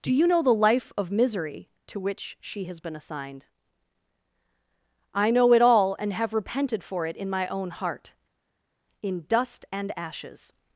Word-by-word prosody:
Do - - -1
you 285 +6 +5
know 345 -1 +5
the 255 -6 +5
life 220 +3 +3
of 200 -3 -3
misery 200 - -1 0.2
to 205 - -8
which 195 0 -5
she 200 - -7
has 180 -2 -8
been 165 -1 -9
assigned?" 140 -3 -9 1.6
"I 205 +2 +3
know 245 +1 +6
it 235 - +7
all, 215 -6 +6
and 210 -1 -2
have 225 +3 -2
repented 225 0 -2
for 180 -4 -4
it 165 - -5
in 195 -1 -6
my 190 -1 -1
own 195 -1 -4
heart, 170 - -7 0.9
in 185 -5 -5
dust 240 +6 0
and 200 +1 -4
ashes! 160 -3 -9
200 Hz, 165 wpm, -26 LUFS, 180-235 Hz, 1.6 s, it